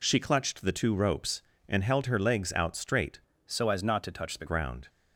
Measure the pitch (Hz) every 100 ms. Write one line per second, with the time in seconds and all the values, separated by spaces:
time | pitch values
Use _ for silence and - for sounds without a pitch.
0 | - - - 139 - - 95 - 120 98
1 | 101 76 - - _ _ - 98 98 135
2 | 131 113 104 113 90 - 85 - - 131
3 | 80 - _ _ - - 117 98 107 104
4 | 98 90 82 - - 82 67 62 67 _
5 | _